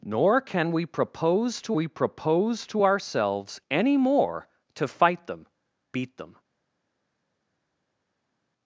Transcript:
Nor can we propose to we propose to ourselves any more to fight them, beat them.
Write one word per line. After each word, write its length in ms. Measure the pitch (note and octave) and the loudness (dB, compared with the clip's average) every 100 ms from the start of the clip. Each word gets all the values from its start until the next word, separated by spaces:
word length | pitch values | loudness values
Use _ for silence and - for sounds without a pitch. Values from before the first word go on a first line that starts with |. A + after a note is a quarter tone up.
Nor 380 | - A2 F3 B3+ | -4 0 2 2
can 300 | C4 F#3 E3 | 0 -2 0
we 140 | E3 | 0
propose 760 | E3+ - C3 - E3 F#3 A#3+ A3 | -2 -4 -4 0 0 2 -2 -6
to 160 | - | -4
we 140 | F3+ D#3+ | -2 -2
propose 800 | - B2 - D#3 E3 A3 A#3 - | -2 -4 -2 0 2 0 -4 -6
to 160 | G#3+ | 0
ourselves 800 | G3 G3 - C3+ G2+ G2+ G2+ - _ | 2 2 -2 0 0 -2 -6 -18 _
any 260 | C#3+ B3+ C#4+ | 0 2 2
more 520 | B3+ C#4 F2+ - - _ _ | 2 2 2 -4 -12 _ _
to 140 | - C#3 | -6 -6
fight 380 | - F3 F3+ - | 4 2 2 -10
them, 200 | E2+ D#2+ _ _ _ _ | -12 -14 _ _ _ _
beat 240 | B2+ B2+ - | -8 -8 -12
them. 220 | D#2+ E2+ _ _ _ _ _ _ _ _ _ _ _ _ _ _ _ _ _ _ _ _ _ _ | -18 -18 _ _ _ _ _ _ _ _ _ _ _ _ _ _ _ _ _ _ _ _ _ _